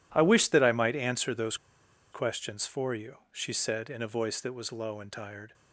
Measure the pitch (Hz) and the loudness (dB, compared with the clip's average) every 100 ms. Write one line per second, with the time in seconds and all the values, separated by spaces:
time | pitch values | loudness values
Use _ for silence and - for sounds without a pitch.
0 | _ - 165 226 - 160 127 117 113 143 | _ 4 6 6 6 6 6 6 2 2
1 | 127 123 - 117 110 - _ _ _ _ | -2 -2 -2 -2 -4 -4 _ _ _ _
2 | _ - 120 - - 104 - - 131 117 | _ -4 -4 -2 -10 -8 -8 -4 -4 -4
3 | 110 139 _ - - 117 - 110 113 120 | -8 -16 _ -10 -6 -4 -2 -4 -6 -8
4 | 113 117 110 - 123 127 110 113 110 104 | -4 -2 -2 -2 -6 -8 -10 -6 -8 -8
5 | 101 113 104 104 110 _ _ | -12 -12 -12 -14 -18 _ _